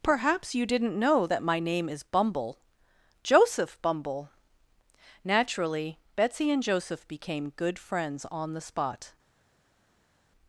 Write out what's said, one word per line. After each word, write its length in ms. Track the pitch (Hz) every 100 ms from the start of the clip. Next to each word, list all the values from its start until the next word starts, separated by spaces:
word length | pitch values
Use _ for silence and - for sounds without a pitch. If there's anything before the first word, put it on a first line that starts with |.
Perhaps 520 | - 277 262 339 -
you 100 | 247
didn't 320 | 240 247 226 185
know 300 | 247 302
that 180 | 170 170
my 160 | 165 165
name 300 | 165 175 170
is 160 | 143
Bumble 560 | - 185 220 147 117 - _ _ _ _ _ _
Joseph 580 | - 285 466 - 170 -
Bumble." 480 | 165 160 147 139 147 _ _ _ _ _ _ _ - -
Naturally 760 | 185 208 240 - 165 156 156 156 _
Betsy 360 | - 233 - 294
and 120 | 285
Joseph 460 | 220 185 - 165 -
became 400 | 151 - 151 143
good 280 | - 170 180
friends 480 | - 185 156 143 -
on 260 | 165 156
the 80 | 160
spot. 520 | - - 135 - - _ _ _ _ _ _ _ _ _ _ _ _ _